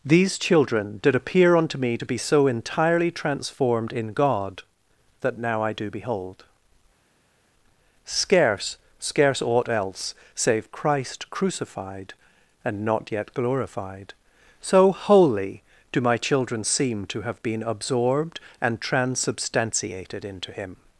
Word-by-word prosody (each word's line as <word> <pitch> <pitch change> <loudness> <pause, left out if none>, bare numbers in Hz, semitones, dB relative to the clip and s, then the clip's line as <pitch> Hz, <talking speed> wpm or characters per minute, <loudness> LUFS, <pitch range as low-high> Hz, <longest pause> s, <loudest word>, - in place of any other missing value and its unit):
These 180 +6 +5
children 110 - +2
did 140 +2 +4
appear 175 +7 +5
unto 160 -2 +2
me 120 -3 -1
to - - -8
be 125 - -3
so 140 +6 +4
entirely 165 +8 +1
transformed 125 -7 -2
in 110 -4 -6
God 100 -10 0 0.6
that - - -2
now 115 -1 -2
I 110 0 -1
do 105 -2 -7
behold. 95 -3 -8 1.6
scarce - - +2 0.2
scarce 140 -3 +2
aught 120 +1 +1
else 100 -5 -3 0.2
save 110 - 0
Christ 145 -5 -3
Crucified 95 - -6 0.5
and 105 0 -4
not 110 0 -1
yet 105 -2 -5
glorified, 100 -7 -5 0.5
so 190 0 +6
wholly 155 - +4 0.3
do - - +1
my 120 -1 +3
children 125 -5 -1
seem 110 -4 0
to - - -7
have - - -8
been 110 0 -4
absorbed 125 +7 -1 0.2
and 115 -3 -1
transubstantiated 125 -7 -2
into 95 -3 -10
Him. - - -11
120 Hz, 125 wpm, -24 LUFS, 105-145 Hz, 1.6 s, so